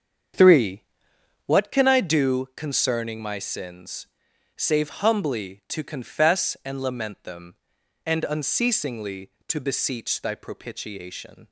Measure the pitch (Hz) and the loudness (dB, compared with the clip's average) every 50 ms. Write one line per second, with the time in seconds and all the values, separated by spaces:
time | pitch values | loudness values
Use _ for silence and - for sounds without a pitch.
0 | _ _ _ _ _ _ - - 185 185 170 139 113 95 95 101 _ _ _ _ | _ _ _ _ _ _ 4 8 10 10 10 8 6 0 -4 -8 _ _ _ _
1 | _ _ _ _ _ _ _ _ _ - 147 190 208 - - 269 262 262 262 262 | _ _ _ _ _ _ _ _ _ 2 2 2 2 2 0 4 4 6 4 4
2 | 208 151 160 151 135 131 127 127 131 - _ - 156 147 131 - - 131 120 117 | 2 2 2 4 4 4 2 0 -2 -6 _ -10 -8 -4 -4 -2 0 0 0 -2
3 | 113 113 113 110 110 107 104 101 - - - 104 92 90 87 90 92 - - - | -2 -4 -6 -6 -6 -6 -6 -6 -8 -8 -8 -8 -8 -8 -10 -14 -14 -14 -14 -14
4 | - _ _ _ _ _ _ _ _ _ _ - - - 156 151 151 147 - - | -14 _ _ _ _ _ _ _ _ _ _ -6 -2 0 0 0 0 -2 -6 0
5 | 196 220 226 208 175 147 127 110 101 92 95 101 _ _ - 160 143 - - 135 | 2 2 2 2 0 -2 -2 -2 -4 -6 -10 _ _ _ -8 -8 -6 -6 -8 -10
6 | 117 - - - 151 160 185 185 - - - - _ 135 139 135 135 131 127 120 | -10 -10 0 2 4 4 4 2 -2 -6 -6 -8 _ -8 -6 -4 -4 -4 -4 -4
7 | 110 107 101 _ _ - 87 87 87 87 - _ _ _ _ _ _ _ _ _ | -6 -8 -8 _ _ -12 -12 -10 -14 -16 -18 _ _ _ _ _ _ _ _ _
8 | _ 160 165 160 156 - 151 156 139 - - - 233 247 220 - - 135 120 113 | _ -2 -2 -2 0 -2 -2 -2 -2 -2 -2 0 0 0 0 -2 -4 -6 -6 -6
9 | 107 101 98 95 95 _ _ _ _ - - 151 127 135 127 - - - 131 117 | -6 -6 -6 -8 -10 _ _ _ _ -4 -4 -2 -2 -2 -2 -2 -4 -4 -4 -6
10 | - - - - - 110 107 _ - - 101 _ - 120 110 - - 110 104 95 | -4 -6 -6 -4 -4 -6 -6 _ -8 -12 -12 _ -10 -12 -10 -10 -10 -10 -10 -10
11 | 90 90 - - - - 92 101 101 _ | -10 -10 -12 -12 -14 -16 -18 -20 -20 _